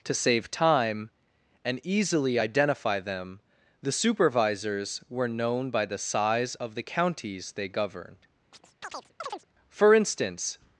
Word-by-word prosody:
To - - -2
save 115 -3 +2
time, 115 -10 +2 0.5
and 125 +1 -3
easily 170 - +1
identify 115 -2 +1
them, 95 0 -8 0.4
the 140 - -3
supervisors 105 - +1
were 125 0 -2
known 120 +3 -2
by 105 - +1
the 100 0 -6
size 110 +5 0
of 120 -3 -9
the 120 - -5
counties 120 - -3
they 100 -2 -6
governed. 105 0 -7 1.4
For 210 +1 +7
instance 195 - 0
115 Hz, 115 wpm, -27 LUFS, 105-140 Hz, 1.4 s, For